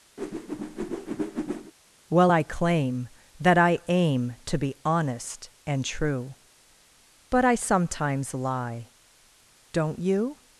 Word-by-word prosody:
Well, 180 +2 +7
I 170 -2 +6
claim 140 -8 -1 0.3
that 180 -1 +7
I 170 -1 +6
aim 140 -9 +2
to 165 - -1
be 140 -2 -3
honest 150 -7 -2 0.2
and 140 -3 -1
true, 135 -2 -3 1.0
But 255 0 +4
I 245 -1 +6
sometimes 150 - 0
lie. 125 -3 -5 0.8
Don't 155 -2 -1
you? 200 +10 0
155 Hz, 95 wpm, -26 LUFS, 130-175 Hz, 1.0 s, Well